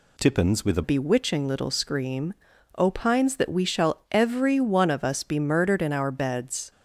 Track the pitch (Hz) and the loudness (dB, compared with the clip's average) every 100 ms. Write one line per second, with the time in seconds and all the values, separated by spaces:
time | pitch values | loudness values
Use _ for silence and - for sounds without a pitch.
0 | _ - 139 - 90 107 101 87 82 139 | _ 0 2 4 2 2 0 0 0 -2
1 | 147 247 - 151 139 135 131 - - 143 | 2 0 0 -4 -2 -4 -4 -4 -4 -4
2 | 131 131 156 - _ _ _ - 185 - | -4 -4 -6 -8 _ _ _ 0 0 2
3 | 233 247 262 - - 170 185 - 160 - | 0 2 0 0 -2 0 -2 0 0 0
4 | _ 214 233 247 269 269 240 185 180 143 | _ 0 0 0 0 2 2 2 2 2
5 | 131 143 - 147 147 160 180 196 156 143 | -2 -4 -4 -2 0 2 2 0 0 -2
6 | 139 131 135 123 127 - - _ | -2 -2 -4 -4 -6 -10 -12 _